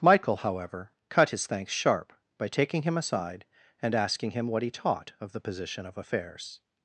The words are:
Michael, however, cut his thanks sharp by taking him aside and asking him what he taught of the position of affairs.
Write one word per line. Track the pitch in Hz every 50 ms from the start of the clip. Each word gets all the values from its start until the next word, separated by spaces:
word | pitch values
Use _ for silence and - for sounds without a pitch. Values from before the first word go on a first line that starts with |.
| 160
Michael, | 170 196 190 - - 104
however, | - - 104 92 92 90 87 - 90 92 - _ _ _ _
cut | - 175 156 -
his | - 101 - -
thanks | 110 98 98 -
sharp | - - - 143 110 85 - - - _ _ _ _
by | _ 110
taking | 104 - - 139 - - 165
him | 143 170 165
aside | 170 156 - - 98 90 85 92 92 - _ _ _ - _ _ _
and | - 117 110
asking | 113 104 98 - - - 147
him | - 120 117
what | 120 113 113
he | 120 120
taught | - - - 185 120 85 - - - _
of | 110 101
the | - 110
position | - 110 95 92 90 - - - 92
of | 92 92
affairs. | 104 95 - - 101 87 87 82 - - - - - _ _ _ _